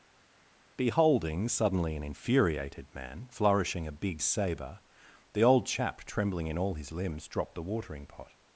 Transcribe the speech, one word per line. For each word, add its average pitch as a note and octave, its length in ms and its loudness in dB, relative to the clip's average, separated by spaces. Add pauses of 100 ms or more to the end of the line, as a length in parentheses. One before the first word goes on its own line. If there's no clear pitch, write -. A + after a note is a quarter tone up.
(760)
Beholding A#2 720 4
suddenly F2+ 480 2
an D2 60 -6
infuriated D2 920 0
man, C#2 360 -10
flourishing G2 560 2
a D2+ 60 -6
big E2 280 -4
sabre, F2 600 -4 (520)
the G#2 100 2
old B2 220 6
chap, - 400 -4
trembling F#2 440 -2
in D#2+ 100 -2
all F#2+ 160 -2
his D2+ 180 -8
limbs, E2 340 -6
dropped - 280 -6
the E2+ 80 -6
watering E2+ 420 -8
pot. - 320 -18 (200)